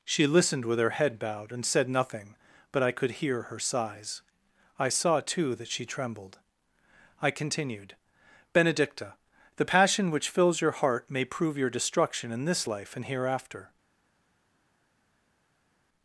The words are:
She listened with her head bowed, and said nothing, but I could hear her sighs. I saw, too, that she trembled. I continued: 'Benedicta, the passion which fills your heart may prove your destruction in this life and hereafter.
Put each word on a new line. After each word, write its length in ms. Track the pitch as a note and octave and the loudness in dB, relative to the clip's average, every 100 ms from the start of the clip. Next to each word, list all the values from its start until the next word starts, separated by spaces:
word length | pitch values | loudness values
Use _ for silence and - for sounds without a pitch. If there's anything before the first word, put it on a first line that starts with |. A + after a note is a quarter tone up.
She 240 | - - C#3+ | -4 2 6
listened 380 | E3 F3 C#3+ | 6 4 -2
with 140 | A2+ A#2 | 0 2
her 120 | A#2 | 2
head 280 | - D3 A2+ | 2 -2 0
bowed, 320 | A2+ G#2 G#2+ | -8 -8 -10
and 140 | B2 | -6
said 220 | A2+ D#3 B2+ | 0 0 2
nothing, 480 | C3 B2+ A2 G2+ - _ - _ | 0 0 -6 -14 -20 _ -20 _
but 120 | C3+ | 0
I 80 | B2+ | 0
could 200 | B2 B2+ | 0 -4
hear 320 | G#2+ D3+ B2 | -2 -4 -4
her 160 | G#2+ A2 | -6 -6
sighs. 640 | - B2+ A2 G#2 G#2+ - _ _ _ _ _ - | -4 -2 -4 -8 -12 -14 _ _ _ _ _ -4
I 100 | C3 | 0
saw, 300 | - F3+ D3+ | 2 2 2
too, 360 | - F#3 D3 | 0 -2 -2
that 120 | A2+ A#2 | -4 -6
she 180 | - | -8
trembled. 540 | A#2+ - B2+ G#2 G2 - _ _ _ _ _ - - _ | -6 -6 -6 -8 -14 -20 _ _ _ _ _ -20 -20 _
I 80 | D3 | -4
continued: 680 | - D3+ - C#3+ G#2 G2 - _ _ _ - _ | -2 -4 -4 -4 -8 -14 -20 _ _ _ -20 _
'Benedicta, 640 | F3 E3 D3+ C#3+ - G2+ - _ _ _ - | 4 4 4 0 -2 -16 -18 _ _ _ -4
the 120 | D3+ | 4
passion 400 | F3+ F#3+ - F#3 | 6 6 4 0
which 200 | D3+ - | 0 0
fills 300 | - F3 E3 | 4 4 4
your 120 | D#3+ | 0
heart 340 | - C#3+ B2 - | 2 0 0 -2
may 160 | C3+ | -4
prove 320 | B2+ - E3 | -4 -2 -2
your 140 | C#3+ C3 | 0 -2
destruction 640 | A#2+ - - D#3+ - B2 | 0 0 2 0 -2 -8
in 140 | A#2 | -4
this 220 | D3+ F3+ - | -2 -2 -2
life 300 | G2+ G2 C#3 | -6 -8 -10
and 120 | A2 | -6
hereafter. 640 | C3+ B2+ C3 - G2+ - _ _ _ _ _ _ _ _ _ _ _ _ _ _ _ _ _ _ _ _ _ _ _ | -4 -2 -4 -6 -16 -16 _ _ _ _ _ _ _ _ _ _ _ _ _ _ _ _ _ _ _ _ _ _ _